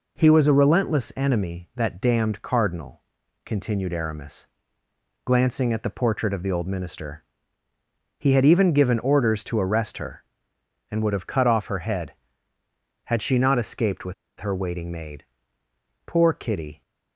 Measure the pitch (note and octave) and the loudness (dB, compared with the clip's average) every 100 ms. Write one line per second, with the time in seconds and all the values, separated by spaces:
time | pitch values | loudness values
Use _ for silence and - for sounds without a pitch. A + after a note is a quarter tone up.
0 | _ - D#3 D#3 D3 C#3 C#3+ F3 - D3 | _ 2 6 6 6 6 6 4 2 -2
1 | - - C#3 A#2 F2+ F2 F2 - A2+ - | -2 -2 0 0 0 -6 -12 -4 -4 0
2 | B2 A#2 A2 G#2 - B2 G#2 E2+ C2+ - | 0 2 0 -4 -2 0 0 -2 -10 -16
3 | _ _ _ _ - G#2+ G2+ G2+ F#2 E2+ | _ _ _ _ -6 -6 -2 -2 -2 -2
4 | D#2+ D2+ C#2+ - - _ _ _ _ _ | -4 -6 -10 -14 -18 _ _ _ _ _
5 | _ _ - B2 B2+ - B2 A2+ G#2+ - | _ _ 0 2 2 0 -2 -2 -4 -2
6 | A#2+ G#2 G#2+ F#2+ F#2+ F2+ F2 F#2+ F2+ - | -2 0 -2 -2 -2 -2 -2 -4 -6 -8
7 | D2+ D2 _ _ _ _ _ _ _ _ | -10 -10 _ _ _ _ _ _ _ _
8 | _ _ C#3 C3+ C#3 E3+ F#3+ C#3+ B2+ A#2+ | _ _ 2 4 6 6 4 4 2 2
9 | C3 C#3+ A#2+ G#2+ - A2+ F#2+ A2 A2+ - | 2 2 2 0 -2 -2 0 0 -2 -8
10 | C#2 - _ _ _ _ _ _ _ G#2+ | -10 -12 _ _ _ _ _ _ _ -2
11 | G#2+ G2 - C#3 C3 A2+ - F#2+ F2+ F#2+ | 0 -2 -2 0 2 2 -2 -6 -4 -4
12 | E2 _ _ _ _ _ _ _ _ _ | -6 _ _ _ _ _ _ _ _ _
13 | - A#2+ - B2+ C3 C3 A2+ - A2 F#2+ | -4 -2 0 2 2 0 -2 -2 -2 -2
14 | F#2 F2+ _ - G#2 F#2+ F#2 F2 E2+ E2+ | -8 -10 _ -8 -4 -2 -4 -4 -6 -8
15 | D#2 D2 _ _ _ _ _ _ _ _ | -10 -12 _ _ _ _ _ _ _ _
16 | - E3+ E3 - - F#2+ D2+ D2 _ _ | -4 2 2 0 -4 -4 -4 -12 _ _
17 | _ | _